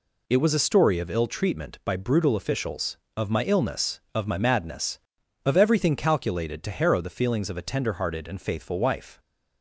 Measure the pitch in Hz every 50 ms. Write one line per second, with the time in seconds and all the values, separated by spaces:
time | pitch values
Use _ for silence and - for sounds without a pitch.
0 | _ _ _ _ _ _ 120 131 143 160 147 147 - - - 202 160 110 92 85
1 | 85 85 87 113 120 117 - - 196 190 - - 78 62 - - _ - 95 92
2 | 98 113 135 170 160 147 113 98 - - 107 - - 82 78 - - - - _
3 | _ _ _ - 110 98 110 110 123 185 202 190 127 85 73 - - - - -
4 | _ _ _ 110 101 104 87 87 107 123 127 107 85 80 67 - - - - -
5 | _ _ _ _ _ _ _ _ _ 139 135 175 208 208 233 208 - 170 143 -
6 | - 160 156 139 - 117 90 87 82 78 76 76 - 107 95 - 156 175 131 90
7 | 82 - - - 123 123 120 107 98 104 92 87 - - - 135 131 117 95 85
8 | 95 85 80 80 78 - 95 95 - - 87 78 - - 90 92 107 131 104 -
9 | - - - _ _ _ _ _ _ _ _ _